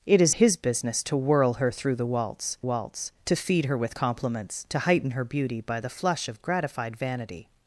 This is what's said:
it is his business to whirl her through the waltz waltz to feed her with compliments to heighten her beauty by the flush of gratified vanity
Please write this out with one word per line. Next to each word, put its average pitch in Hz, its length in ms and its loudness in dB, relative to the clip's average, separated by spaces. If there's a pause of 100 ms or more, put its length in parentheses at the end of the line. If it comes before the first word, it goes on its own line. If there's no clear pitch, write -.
it 196 140 6
is 170 140 6
his 220 260 6
business - 460 -2
to - 120 -2
whirl 135 400 4
her 127 160 2
through 131 260 -2
the 120 80 -2
waltz 120 560 -4
waltz 120 500 -4 (140)
to 180 100 2
feed 165 300 0
her 135 120 0
with 117 200 -2
compliments 117 760 -4
to 147 120 -2
heighten 156 320 2
her 127 120 -4
beauty 123 380 -4
by 117 180 -4
the 123 100 -8
flush - 380 -2
of 113 140 -12
gratified 131 560 -4
vanity 117 500 -6 (180)